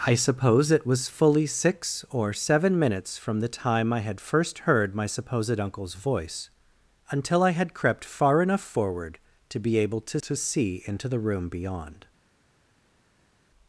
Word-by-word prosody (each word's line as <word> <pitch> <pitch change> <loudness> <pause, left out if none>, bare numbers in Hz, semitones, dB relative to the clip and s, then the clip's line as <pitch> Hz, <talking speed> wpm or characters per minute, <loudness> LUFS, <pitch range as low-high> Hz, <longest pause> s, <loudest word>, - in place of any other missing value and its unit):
I 120 -3 +5
suppose 130 +3 +4
it 155 -5 +4
was 130 0 +1
fully 150 +2 +4
six 170 +3 0
or 110 -6 -2
seven 155 - +3
minutes 100 - -1
from 110 -2 -3
the 115 - -1
time 115 -1 0
I 120 - 0
had 105 -3 -6
first 160 +5 0
heard 105 -3 +2
my 105 0 -2
supposed 115 +1 -3
uncle's 100 -2 -6
voice 95 -4 -4 0.6
until 150 +6 +2
I 185 - +6
had 180 0 -2
crept - - 0
far 145 +2 +3
enough 195 +2 +1
forward 90 - -4 0.3
to - - -6
be 115 -1 0
able 110 +1 0
to 150 - -4
to 145 -1 -3
see 105 -11 -1
into 105 +4 -6
the 125 -2 -2
room 100 -5 -3
beyond. 90 -4 -9
120 Hz, 160 wpm, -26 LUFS, 100-150 Hz, 0.6 s, I